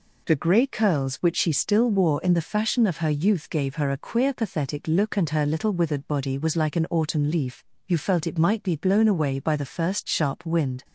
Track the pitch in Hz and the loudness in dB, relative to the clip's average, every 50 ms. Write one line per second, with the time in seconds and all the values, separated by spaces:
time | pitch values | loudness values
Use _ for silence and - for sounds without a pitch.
0 | _ _ _ _ _ - 160 143 - 165 185 220 269 - - - 220 202 165 143 | _ _ _ _ _ 0 0 2 2 2 4 4 2 0 0 0 2 2 2 2
1 | 135 135 - - - 170 - - - 175 151 - - - 202 214 240 240 202 190 | 0 -2 -4 0 0 0 0 2 -2 0 0 -2 0 0 2 2 2 2 2 2
2 | 185 165 143 - - 185 175 170 160 - - 214 220 - - 254 226 196 160 - | 2 2 2 2 2 2 2 2 0 -2 -4 -2 -2 0 0 2 2 2 2 0
3 | 165 156 151 143 160 208 208 160 - - - 151 139 135 139 - 147 139 139 135 | 0 0 0 2 2 0 0 0 -4 -4 -4 -2 -2 -2 -2 -2 -2 -2 -2 -4
4 | - - - 233 262 277 254 - 226 - - 160 139 - - 143 - 160 156 180 | -8 -4 -2 0 0 0 0 -2 -6 -4 -2 -4 -4 -2 -4 -6 -2 0 0 0
5 | 208 - - 208 170 147 151 156 147 147 156 160 - 220 196 170 170 151 151 139 | 0 0 0 -2 -2 0 0 0 0 0 0 0 -2 -2 0 0 0 0 -2 -6
6 | - - 151 139 131 135 131 139 151 160 - 170 156 151 - 175 160 - - 165 | -4 -2 -4 -2 -2 -2 -4 -2 -2 -2 0 0 -2 0 0 -2 -2 0 0 -2
7 | 156 - - 151 147 147 165 165 135 127 - - _ _ - _ _ - 180 156 | -2 0 -2 -2 0 0 0 -2 -2 -4 -6 -12 _ _ -20 _ _ -2 -2 -2
8 | - - 185 165 - 160 175 160 160 180 220 214 _ 190 165 151 - 185 196 214 | 0 0 0 0 0 -2 0 2 2 2 2 0 _ -4 -4 0 0 2 2 4
9 | 220 220 196 160 156 139 135 135 - 165 151 151 143 - - - 165 175 202 - | 4 2 2 2 0 0 -2 -2 0 -2 -2 -2 -4 -6 -4 -2 -2 -2 -2 -4
10 | - - - - 160 139 139 _ - 165 165 165 147 131 127 123 - _ | -6 -6 -2 0 0 -2 -2 _ -6 -2 0 0 0 0 -4 -6 -10 _